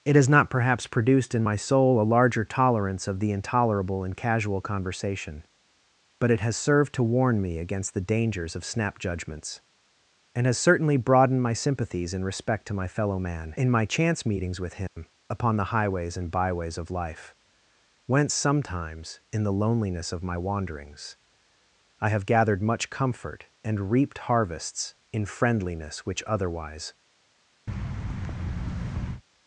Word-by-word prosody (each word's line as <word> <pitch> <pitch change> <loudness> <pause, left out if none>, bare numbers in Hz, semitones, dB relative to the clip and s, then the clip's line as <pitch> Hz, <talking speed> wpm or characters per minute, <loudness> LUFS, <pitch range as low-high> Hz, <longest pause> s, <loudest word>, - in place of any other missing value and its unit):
It 145 0 +3
has 145 -3 +9
not 145 0 +7
perhaps 125 -2 +2
produced 130 +1 +3
in 115 -1 +2
my 105 -1 +1
soul 130 0 +4
a 105 +2 +3
larger 120 -2 +5
tolerance 105 -7 +1
of 95 -1 -3
the 105 0 0
intolerable 100 -3 0
in 95 - -6
casual 105 -3 -1
conversation, 95 -4 -5 0.8
but 120 - +4
it 115 - +5
has 110 +1 -1
served 145 +2 +3
to 125 - +1
warn 120 -1 +3
me 85 -4 -4
against 95 +3 -5
the 100 - -1
dangers 105 -4 -1
of 90 - -8
snap 105 -4 -3
judgments, 80 -5 -7 0.8
and 120 +1 +2
has 125 -2 +3
certainly 160 -5 +5
broadened 130 0 +5
my 120 -1 +1
sympathies 105 -9 -2
in 95 - -4
respect 100 +3 -3
to 110 - -6
my 95 -2 -3
fellow 100 0 -2
man 85 -3 -7
in 130 - +2
my 115 -3 +4
chance 165 +8 +1
meetings 95 -4 -3
with 90 -1 -7
him 90 -4 -10 0.2
upon 115 -2 0
the 100 -1 -1
highways 95 -6 -1
and 90 -2 -6
byways 90 -2 -2
of 85 0 -10
life, 85 -2 -7 0.7
whence 140 +3 +3
sometimes, 90 - -2
in 110 -1 -1
the 100 -2 0
loneliness 100 -5 -1
of 90 - -7
my 90 -1 -4
wanderings, 85 -6 -6 0.8
I 105 - +1
have 105 -2 -1
gathered 110 -4 +4
much 115 +2 -1
comfort, 130 -3 -4 0.2
and 105 -2 -3
reaped 135 +4 +2
harvests 110 - -1 0.2
in 110 -2 -3
friendliness 90 -9 -2
which 95 -2 -4
otherwise 85 -7 -4
105 Hz, 155 wpm, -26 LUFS, 90-120 Hz, 0.8 s, has